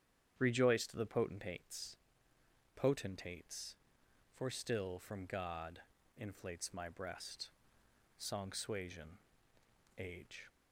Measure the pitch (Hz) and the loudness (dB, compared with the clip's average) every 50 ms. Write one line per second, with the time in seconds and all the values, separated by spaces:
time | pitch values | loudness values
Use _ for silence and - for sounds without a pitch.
0 | _ _ _ _ _ _ _ - 127 123 117 123 127 123 117 113 - - - - | _ _ _ _ _ _ _ 4 4 6 8 10 10 10 10 8 4 0 0 0
1 | 113 - - 120 117 - - 101 - 98 87 - - - - - - - - _ | 0 2 4 4 4 4 0 -4 -4 -4 -4 -4 -8 -10 -8 -8 -8 -8 -10 _
2 | _ _ _ _ _ _ _ _ - _ _ _ _ _ _ - - 131 143 - | _ _ _ _ _ _ _ _ -20 _ _ _ _ _ _ 2 4 4 4 4
3 | - 98 95 - - 90 90 80 - - - - - - - _ _ - - _ | -2 -6 -8 -6 -8 -8 -8 -8 -10 -10 -10 -8 -8 -10 -12 _ _ -20 -20 _
4 | - - - - - - - - 135 127 - - - - 120 107 95 92 90 90 | -20 -20 -20 -20 -20 -20 -6 -4 -4 -2 -2 -4 0 2 2 2 2 0 -4 -6
5 | - - 110 98 92 87 - 95 90 87 85 82 82 82 87 87 - - - _ | -6 -6 -6 -6 -4 -4 -2 -2 -2 -2 -2 -4 -4 -6 -8 -12 -16 -20 -20 _
6 | _ - _ - 117 104 92 - - 92 87 82 - - - 92 87 85 82 - | _ -20 _ -8 -6 -6 -6 -6 -6 -6 -4 -4 -6 -6 -4 -4 -4 -4 -4 -4
7 | 95 90 90 - - - - - - - - _ - - - - - - - - | -4 -4 -4 -6 -8 -10 -8 -8 -10 -10 -10 _ -20 -20 -20 -20 -20 -20 -20 -20
8 | - _ - - - - - 101 98 95 - - - - 110 98 92 90 85 80 | -20 _ -14 -8 -4 -2 0 0 -2 -2 -4 -4 -2 0 -2 -2 -2 -4 -6 -10
9 | 76 78 92 - - - - - _ _ _ - - - - _ - - - - | -10 -12 -14 -18 -20 -20 -20 -20 _ _ _ -20 -20 -20 -20 _ -20 -18 -8 -6
10 | 95 90 87 87 78 - - - - - _ _ _ _ | -6 -6 -6 -8 -12 -12 -14 -16 -16 -16 _ _ _ _